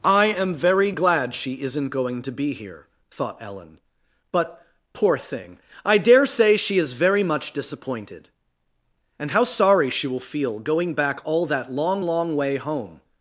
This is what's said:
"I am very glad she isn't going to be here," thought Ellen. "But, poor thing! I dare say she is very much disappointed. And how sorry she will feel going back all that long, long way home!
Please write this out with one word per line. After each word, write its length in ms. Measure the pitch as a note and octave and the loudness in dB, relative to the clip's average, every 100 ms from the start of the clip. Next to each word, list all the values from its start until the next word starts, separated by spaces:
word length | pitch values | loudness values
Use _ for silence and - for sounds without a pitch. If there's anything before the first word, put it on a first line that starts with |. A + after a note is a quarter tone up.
"I 240 | F3+ G3+ G#3+ | 4 4 2
am 280 | F#3+ F#3+ | 0 -4
very 360 | D#3 F3 F#3+ G3+ | 0 2 2 0
glad 460 | D3 F3+ E3 B2 | 0 0 2 -2
she 260 | - C3 C3 | -6 -6 -6
isn't 280 | C3+ C#3+ C#3 | -6 -4 -4
going 340 | C3+ B2+ B2 | -4 -4 -4
to 80 | C3 | -8
be 220 | B2 C#3+ | -6 -6
here," 340 | C#3 G2+ D#2+ _ _ _ | -6 -12 -16 _ _ _
thought 260 | - A#2+ - | -8 -8 -8
Ellen. 380 | G#2+ G2 E2 D#2+ _ _ _ _ _ | -14 -14 -16 -20 _ _ _ _ _
"But, 320 | F3+ E3 - _ _ _ | -2 -2 -8 _ _ _
poor 240 | - G3+ C#3 | 0 0 0
thing! 400 | - B2+ F2+ F2+ _ - | -4 -12 -12 -20 _ -8
I 120 | - G#3 | 2 2
dare 280 | A3+ B3+ | 8 6
say 300 | C#4+ - G#3+ | 8 4 6
she 240 | G#3 - F#3+ | 4 4 0
is 140 | D3 | 0
very 300 | B2 F3+ G3+ | 0 2 2
much 300 | F#3 D3+ - | 0 -2 -4
disappointed. 760 | C#3+ B2+ C#3+ - A#2+ G2+ E2 _ _ _ _ _ _ _ _ _ _ | -6 -6 -6 -8 -8 -10 -18 _ _ _ _ _ _ _ _ _ _
And 120 | D3 | -2
how 120 | F3+ | 0
sorry 480 | A#3+ - G3 G3 C3+ | 2 4 4 4 2
she 160 | - C#3 | -2 -2
will 140 | B2+ | -6
feel 400 | - D3+ C3 G#2+ | -6 -4 -4 -4
going 340 | A2 D#3+ F3 | -2 -2 -2
back 260 | C#3+ C#3+ C3+ | -2 -2 -4
all 200 | - D#3+ E3 | -2 -2 0
that 260 | C#3 B2+ | -4 -4
long, 320 | C3 E3 G3 | -4 -2 -2
long 320 | F3 E3 E3 | -2 -2 -2
way 220 | D3 C#3 C#3 | -2 -2 -4
home! 440 | D3 D3+ G2 D#2 _ _ | -4 -6 -8 -16 _ _